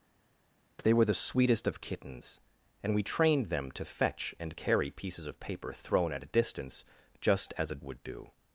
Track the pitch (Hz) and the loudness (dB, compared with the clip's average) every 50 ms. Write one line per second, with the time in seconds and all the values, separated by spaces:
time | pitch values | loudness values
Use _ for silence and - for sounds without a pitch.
0 | _ _ _ _ _ _ _ _ _ _ _ _ _ _ _ - - 110 117 117 | _ _ _ _ _ _ _ _ _ _ _ _ _ _ _ 0 4 4 6 6
1 | 113 101 98 - - - - 127 127 123 117 - - 101 82 - - - 95 - | 6 4 4 0 0 0 4 4 4 6 4 4 2 0 -2 -2 -8 -8 -8 -8
2 | - 71 65 62 - - - - _ _ _ _ _ _ _ _ - 104 104 104 | -8 -10 -10 -8 -8 -8 -8 -8 _ _ _ _ _ _ _ _ -2 0 0 0
3 | 104 - - - 160 160 156 143 113 87 85 73 69 65 - - 80 - - - | 0 0 2 4 4 4 4 2 0 0 -2 -2 -2 -4 -6 -8 -8 -8 -2 0
4 | 135 87 - - - - - _ 85 80 80 - - 120 110 104 73 71 - - | 0 0 0 -4 -10 -10 -8 _ -8 -8 -6 -4 0 2 2 2 2 -2 -4 -8
5 | - 95 - - 80 73 69 _ - - 95 - - 64 - - - - 101 92 | -8 -6 -6 -4 -6 -8 -8 _ -8 -8 -8 -6 -6 -10 -10 -10 -2 2 2 2
6 | 87 82 71 69 69 - - 117 - - - - 69 65 - - - _ - - | 2 2 -2 -6 -8 2 2 2 2 2 -4 -6 -6 -8 -8 -12 -12 _ -20 -20
7 | _ _ _ _ - 107 98 95 - - - - 80 78 78 71 71 69 65 65 | _ _ _ _ 2 4 4 4 2 -2 -2 -4 -2 -2 -2 -6 -6 -10 -10 -10
8 | _ 65 60 58 53 - _ _ _ _ | _ -10 -10 -10 -12 -16 _ _ _ _